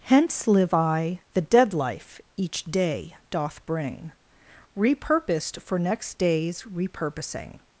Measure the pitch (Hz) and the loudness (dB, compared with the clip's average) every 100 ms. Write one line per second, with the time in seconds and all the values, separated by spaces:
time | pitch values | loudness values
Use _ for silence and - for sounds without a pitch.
0 | - 269 330 - - 196 185 165 165 160 | 6 4 4 0 4 4 4 2 2 0
1 | 165 180 _ 185 156 233 247 170 127 101 | -2 -6 _ -4 4 6 6 2 -2 -6
2 | - - _ - 185 - - 185 180 120 | -12 -20 _ -6 -6 -6 -4 -2 0 -2
3 | 113 - _ 170 147 - - 160 139 - | -8 -18 _ -4 -4 -8 -6 -4 -4 -8
4 | 160 - _ _ - - - 196 226 277 | -16 -18 _ _ -20 -20 -14 0 0 0
5 | - 320 320 160 - - - 180 175 226 | 0 -2 0 -4 -4 -12 -6 -2 -2 -4
6 | - - 180 160 165 175 226 175 190 - | -8 -2 0 0 -2 -8 -10 -8 -8 -6
7 | 151 156 - - - - _ _ | -8 -8 -10 -12 -12 -18 _ _